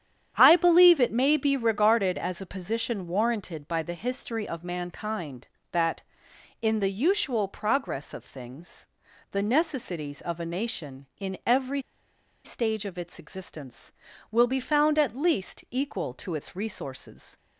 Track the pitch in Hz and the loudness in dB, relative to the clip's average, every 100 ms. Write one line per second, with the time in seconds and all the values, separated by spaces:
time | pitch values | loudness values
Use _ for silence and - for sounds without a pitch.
0 | _ _ _ - 262 339 349 339 359 302 | _ _ _ 6 8 8 6 8 8 8
1 | 233 233 269 302 285 277 226 214 214 226 | 2 2 2 2 2 2 0 4 4 4
2 | 190 170 185 180 190 190 175 226 - 208 | 2 0 -4 -4 -8 -8 -4 -4 -2 -4
3 | 175 180 233 226 - 160 147 165 156 170 | -2 0 0 0 -4 -10 -4 -4 -2 -4
4 | 233 247 - 226 202 160 175 180 175 - | -4 -6 -6 -6 -4 -6 -4 -4 -6 -6
5 | 214 214 156 127 - _ _ 175 165 - | -6 -4 -6 -10 -14 _ _ 0 0 -2
6 | _ _ _ - - _ 226 220 196 196 | _ _ _ -20 -20 _ 0 2 0 2
7 | 302 392 - 240 196 - 214 269 214 143 | 2 2 0 0 -2 -2 0 0 0 -6
8 | - 127 - 135 123 135 175 - - _ | -6 -12 -10 -12 -10 -12 -14 -20 -20 _
9 | _ - _ 196 208 262 339 233 - 170 | _ -20 _ -2 2 2 0 -4 -6 -6
10 | 147 143 - 165 165 170 226 - 143 131 | -6 -6 -6 -4 -4 -2 -4 -6 -8 -12
11 | 139 _ 190 190 - 254 254 277 - _ | -16 _ -6 -4 2 2 2 -6 -6 _
12 | _ _ _ _ - - 226 220 202 180 | _ _ _ _ -16 -4 -2 -2 -4 -6
13 | 170 - 156 190 180 160 135 - - _ | -8 -10 -10 -12 -10 -10 -12 -14 -20 _
14 | - - - 226 240 262 - 294 302 302 | -20 -20 -2 2 2 0 0 4 4 4
15 | 269 220 339 240 - - - 247 277 202 | 2 2 2 2 -2 -14 -6 -4 -2 -2
16 | 147 - - 123 - 180 214 - 147 131 | -4 -4 -4 -4 -4 -6 -6 -4 -8 -8
17 | - 131 - - _ | -14 -14 -18 -20 _